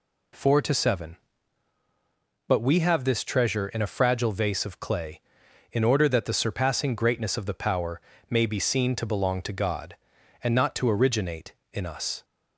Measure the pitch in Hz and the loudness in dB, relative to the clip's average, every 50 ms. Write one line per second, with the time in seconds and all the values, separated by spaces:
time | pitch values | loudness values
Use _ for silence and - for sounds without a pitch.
0 | _ _ _ _ _ _ - - - 135 143 147 135 - 143 - - 123 101 87 | _ _ _ _ _ _ -20 0 2 4 4 4 2 2 -2 0 2 0 0 0
1 | 85 80 82 _ _ _ _ _ _ _ _ _ _ _ _ _ _ _ _ _ | -4 -12 -12 _ _ _ _ _ _ _ _ _ _ _ _ _ _ _ _ _
2 | _ _ _ _ _ _ _ _ _ - 131 110 117 127 160 180 160 175 170 151 | _ _ _ _ _ _ _ _ _ 0 2 2 4 2 2 4 4 2 2 2
3 | 127 131 123 - - - - 131 123 110 - 107 98 98 - 113 107 - - - | 2 0 -2 -2 -4 0 2 2 2 2 0 -2 -4 -2 -2 -4 -4 -4 0 2
4 | 131 123 127 117 120 113 101 92 110 104 98 - - 104 - _ - - 110 90 | 2 2 2 2 0 -2 0 0 -2 -2 -2 -2 -6 -8 -8 _ -4 -4 -2 -2
5 | 82 78 80 - _ _ _ _ _ _ _ _ _ _ - 117 110 117 131 139 | -2 -6 -10 -14 _ _ _ _ _ _ _ _ _ _ -2 2 4 4 4 4
6 | 151 143 123 120 - - 110 - - 117 - - 131 135 131 - - 139 120 104 | 4 4 4 2 0 0 -4 -2 -2 -2 -2 0 0 0 0 0 -2 -2 -2 0
7 | 113 117 123 - 113 101 - 117 98 98 95 _ - 110 95 90 87 85 82 - | 0 0 0 0 -4 -4 -4 -4 -4 -6 -6 _ -2 -2 0 0 -2 -4 -6 -10
8 | _ - - - _ _ 120 117 117 107 107 101 - - - 135 127 127 127 - | _ -20 -20 -20 _ _ 2 2 2 2 0 -2 -2 0 0 0 0 0 0 -2
9 | 120 101 107 101 98 92 92 92 - - 98 95 101 90 82 76 76 87 - _ | -2 -2 -2 0 0 0 0 -2 -4 -6 -4 -2 -2 -2 -2 -4 -8 -12 -18 _
10 | _ _ _ _ _ _ _ _ - 120 117 127 131 143 - - 127 120 107 101 | _ _ _ _ _ _ _ _ -2 0 2 2 0 0 -2 -2 0 0 2 4
11 | 127 131 117 110 95 87 82 80 - - _ _ _ _ - 107 92 85 76 - | 2 2 2 0 -2 -4 -6 -8 -12 -16 _ _ _ _ -8 -6 -6 -6 -8 -8
12 | - - - - _ _ _ _ _ _ _ | -8 -8 -8 -10 _ _ _ _ _ _ _